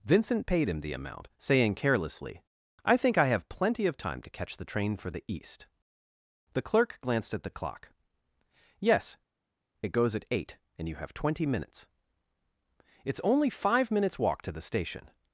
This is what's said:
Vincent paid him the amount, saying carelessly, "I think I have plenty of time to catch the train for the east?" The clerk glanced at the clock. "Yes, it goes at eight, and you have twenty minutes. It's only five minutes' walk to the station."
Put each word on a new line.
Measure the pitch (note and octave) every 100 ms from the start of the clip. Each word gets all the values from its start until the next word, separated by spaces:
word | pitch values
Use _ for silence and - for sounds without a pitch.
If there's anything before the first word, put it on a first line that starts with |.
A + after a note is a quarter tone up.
Vincent | - F#3+ A3 A#3 -
paid | F3 B2+
him | D#2+
the | D2+
amount, | C2 C#2 - - _
saying | - C3+ A2+
carelessly, | F#2 C#3 A#2+ D2+ - C2 F2 _ _ _ _
"I | - B3
think | B3+ G3
I | C3+
have | G#2+ -
plenty | - G3 A#3+
of | F#3+ C#3
time | F#2 B1+
to | -
catch | - F2 -
the |
train | - G#2 G#2 G#2
for | F#2
the | E2+ -
east?" | F#2+ - - - _ _ _ _ _ _ _ _
The | C3+
clerk | - G#3+ A#3 -
glanced | B2 A2+ -
at | G#2+
the | -
clock. | - D#2 - - _ _ _ _ _ _ _ _ _
"Yes, | G#3 - - - _ _ _ _ _ _
it | G2+
goes | A#2+ A#2+ G#2+
at | -
eight, | A2 - - _ -
and | D#3+
you | D#3
have | -
twenty | - D3+ D#3 D3
minutes. | A2+ - - - _ _ _ _ _ _ _ _ _ _ _
It's | - -
only | F#3 C#4 D4
five | - G3+ A#3+ B3+
minutes' | G#3 G3+ -
walk | G#2 D2
to | -
the | D#2
station." | - G#2+ E2 - - _ _